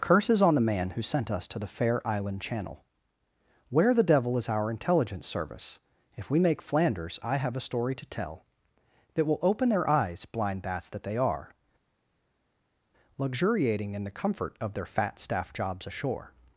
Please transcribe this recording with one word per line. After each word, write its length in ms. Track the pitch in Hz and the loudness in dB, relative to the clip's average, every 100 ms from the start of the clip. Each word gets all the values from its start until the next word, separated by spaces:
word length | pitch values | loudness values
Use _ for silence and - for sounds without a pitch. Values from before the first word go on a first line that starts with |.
Curses 400 | - 190 - 220 | 6 4 6 6
on 140 | 190 | 6
the 60 | 147 | 6
man 300 | 113 101 92 | 4 2 -2
who 120 | 117 | -2
sent 260 | 113 147 113 | 0 0 0
us 180 | 95 - | -4 -4
to 120 | 107 | -6
the 80 | 101 | -6
Fair 380 | - 117 120 113 | 0 0 2 0
Island 340 | 104 101 95 | -2 -2 -6
Channel. 420 | - 117 92 - _ _ _ _ _ _ _ _ _ | -6 -6 -6 -10 _ _ _ _ _ _ _ _ _
Where 240 | 131 220 | 4 4
the 160 | 240 175 | 4 6
devil 260 | 147 123 | 4 4
is 140 | 123 113 | 0 0
our 220 | 107 107 | 0 0
Intelligence 560 | 113 - 175 117 90 - | -2 2 2 2 -4 -6
Service? 500 | - 78 57 - - _ _ _ - | -6 -6 -8 -10 -12 _ _ _ -16
If 140 | - | -2
we 80 | 147 | 2
make 200 | 180 156 | 4 0
Flanders 600 | - 147 170 95 85 - | 0 2 2 0 -6 -6
I 160 | 117 135 | -4 -2
have 180 | 131 | -2
a 120 | 123 - | -4 -4
story 260 | 123 123 | -2 -2
to 120 | 131 - | -4 -8
tell 360 | - 78 80 _ _ _ _ _ _ _ | -8 -8 -10 _ _ _ _ _ _ _
that 120 | - | -2
will 120 | 151 151 | 0 2
open 260 | 180 214 247 | 2 2 2
their 180 | 202 - | 2 4
eyes, 380 | 151 98 87 | 2 2 -4
blind 380 | - 113 104 95 | -8 -2 -2 -2
bats 260 | 92 90 - | -4 -4 -6
that 140 | 101 | -8
they 140 | 101 113 | -6 -2
are, 360 | 127 76 - _ _ _ _ _ _ _ _ _ _ _ _ _ _ _ _ - | 0 -2 -8 _ _ _ _ _ _ _ _ _ _ _ _ _ _ _ _ -6
luxuriating 760 | 135 127 180 226 127 104 101 101 | -4 0 0 2 2 0 -2 -6
in 80 | |
the 80 | 101 | -8
comfort 440 | - 104 - 82 _ | -4 -4 -2 -6 _
of 140 | 107 | -6
their 120 | 101 90 | -4 -4
fat 320 | - 104 - | -2 -2 -4
staff 340 | - 98 90 | -4 -4 -4
jobs 360 | - 95 92 - | -6 -4 -4 -10
ashore. 460 | - 139 110 - _ _ | -6 -4 -6 -10 _ _